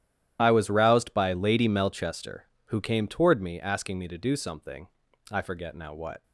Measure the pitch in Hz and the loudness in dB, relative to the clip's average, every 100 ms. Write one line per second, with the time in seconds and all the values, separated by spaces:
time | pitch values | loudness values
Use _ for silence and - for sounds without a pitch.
0 | _ _ _ - 117 113 101 104 113 120 | _ _ _ 2 4 4 4 4 6 6
1 | - 104 92 90 104 117 117 98 98 - | 2 0 0 0 2 2 2 2 0 -2
2 | 85 - - 50 _ _ _ 113 - 113 | -6 -6 -12 -14 _ _ _ -6 -2 -2
3 | 104 - 170 110 90 85 98 101 - 92 | -2 2 4 4 0 -6 -4 -4 -4 -8
4 | 90 85 117 139 90 82 69 67 87 _ | -8 -6 -4 -4 -6 -10 -12 -14 -16 _
5 | _ _ - 101 - 87 85 - 78 78 | _ _ -8 -6 -6 -10 -10 -10 -14 -10
6 | 80 55 _ | -12 -12 _